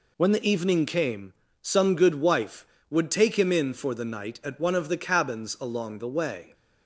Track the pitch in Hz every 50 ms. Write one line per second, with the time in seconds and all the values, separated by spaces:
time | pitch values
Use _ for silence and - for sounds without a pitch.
0 | _ _ _ - 165 190 208 214 - 208 208 165 175 190 180 165 151 - - 175
1 | 160 127 110 101 98 95 _ _ _ _ _ _ - - - 196 190 190 185 151
2 | 180 180 156 139 143 175 170 131 110 95 - - - _ _ _ _ _ 151 165
3 | 160 156 - 190 214 226 - 208 190 180 180 170 143 131 123 - - 139 120 110
4 | 117 117 113 104 101 107 120 - - 143 135 135 156 175 185 180 160 147 175 165
5 | - - 185 175 156 131 117 110 110 104 - - 135 120 117 120 113 110 107 101
6 | 117 120 135 165 165 135 104 90 82 - - _ _ _ _ _ _